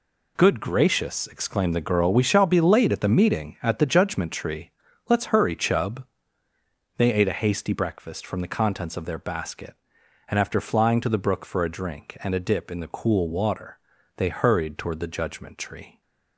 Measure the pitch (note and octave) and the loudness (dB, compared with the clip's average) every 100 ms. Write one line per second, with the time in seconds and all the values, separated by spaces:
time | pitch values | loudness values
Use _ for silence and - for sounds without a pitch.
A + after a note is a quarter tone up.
0 | _ _ _ - F#3+ B2+ - F#2 E3+ - | _ _ _ 4 4 4 -2 2 4 2
1 | C#2 - - - - G#2 F#2 E2 D#2+ F2 | -4 -8 -10 -10 -4 0 2 0 0 2
2 | F2 G#2+ C3 G3 F#3+ F3 E3 A3 G3+ G2 | 4 2 4 4 4 4 4 4 2 0
3 | G2+ C3 A3 E2+ D#2 - A#2 A2+ C#3+ F3 | 2 4 4 0 -6 -4 -4 0 2 4
4 | G3 - E2+ - D#2+ D#2 E2+ _ _ _ | 2 -2 -4 -4 -6 -6 -10 _ _ _
5 | - A#3 - A3 A#2 E2 - E2 F2+ B2 | -2 -2 2 2 2 -2 0 0 0 -6
6 | - _ _ _ _ _ _ _ _ - | -16 _ _ _ _ _ _ _ _ 0
7 | A#2+ G#2+ G2 F2 G#2+ G2+ - G2 F2 - | 2 4 2 2 -2 -2 -4 -4 -4 -6
8 | - D#2+ - F#2 F2 - G#2+ G2 E2 - | -14 -14 -8 -6 -6 -2 -2 -2 -6 -6
9 | E2 D#2+ - E2+ - - - _ _ _ | -6 -6 -6 -6 -8 -12 -16 _ _ _
10 | _ _ - G2+ G2+ G#2 - A2+ A2+ A#2 | _ _ -2 0 2 0 0 2 4 2
11 | A2+ G#2+ G2+ F#2+ - F#2+ E2+ E2 F2+ D2+ | 0 0 0 -2 -2 -2 -2 -2 -6 -6
12 | - - G2 F#2 F2+ G2 - F2 E2 - | -14 -8 -4 -2 0 -2 -2 -8 -8 -4
13 | A#2 G#2 E2 E2+ G#2+ F#2 - - _ _ | 0 2 0 0 -2 -2 -8 -20 _ _
14 | _ - F#2 - - F2 D#2 D2+ E2+ D#2+ | _ -4 -4 2 2 2 0 -6 -6 -6
15 | E2 E2 D#2+ - - - - D#2 - _ | -6 -4 -6 -8 -16 -14 -14 -14 -18 _
16 | _ _ _ | _ _ _